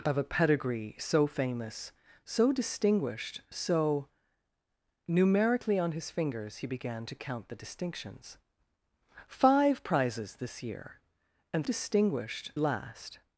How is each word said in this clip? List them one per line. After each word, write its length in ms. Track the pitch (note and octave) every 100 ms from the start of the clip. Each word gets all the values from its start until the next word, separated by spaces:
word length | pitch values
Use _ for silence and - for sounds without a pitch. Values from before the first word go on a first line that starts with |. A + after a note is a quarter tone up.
"Of 120 | D3+ C#3
a 60 |
pedigree 720 | C#3 - D#3+ C#3+ C3 A#2 G#2+ -
so 300 | - D#3 D3
famous... 640 | - B2+ A#2+ A#2 - - _ _ -
so 260 | - - B3
distinguished... 920 | C4 A3+ - G#3 G#3 C3 A2+ - - _
so..." 580 | - - E3 D3+ C#3+ C#3 _ _ _ _ _ _ _ _ _ -
Numerically 680 | E3+ F#3+ G3 A3 A#3+ - G3
on 140 | E3+
his 180 | D#3 -
fingers 480 | - D#3 A#2 G#2+ -
he 100 | B2+
began 400 | B2+ B2+ A2+ A2+
to 100 | -
count 320 | - A#2+ -
the 80 | A2
distinctions. 800 | - - F3+ - G#2 G#2+ - - _ _ _ _ _ _ _ - -
"Five 560 | - C4 C#4 C#4+ C4
prizes 520 | - D#3 B2+ A2 G#2 -
this 260 | B2 -
year! 380 | A#2+ - - - _ _ _ _ _
And 140 | E3
distinguished 920 | D3 A3+ - G#3 G#3 C3+ A2 - - D3+
last! 640 | D3 A2+ A#2 - - - _